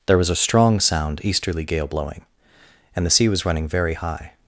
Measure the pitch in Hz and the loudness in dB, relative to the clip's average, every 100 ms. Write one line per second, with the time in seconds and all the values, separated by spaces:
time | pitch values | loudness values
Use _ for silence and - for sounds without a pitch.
0 | - 92 85 87 - 113 117 104 - 80 | 4 4 4 0 2 4 4 4 0 0
1 | 76 76 104 - - 82 78 80 73 76 | -2 -4 -2 -2 -4 -4 -2 -4 -2 -4
2 | 73 78 - _ _ _ - _ _ - | -6 -10 -18 _ _ _ -20 _ _ -4
3 | 87 - 113 95 90 80 78 90 85 80 | 0 2 2 2 0 -2 -2 -2 -2 -4
4 | 85 76 78 _ | -6 -8 -12 _